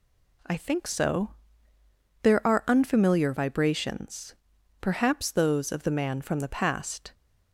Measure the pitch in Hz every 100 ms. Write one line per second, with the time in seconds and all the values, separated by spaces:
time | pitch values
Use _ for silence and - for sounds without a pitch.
0 | _ _ _ _ - 170 - 339 - -
1 | 151 170 214 - _ _ _ _ _ _
2 | _ _ 226 214 226 220 - 247 269 233
3 | 190 180 143 135 139 147 151 156 - -
4 | - - - _ _ _ _ _ 190 185
5 | 247 285 - - 156 147 139 147 - 147
6 | 139 131 - 151 139 - 175 131 - -
7 | - _ _ _ _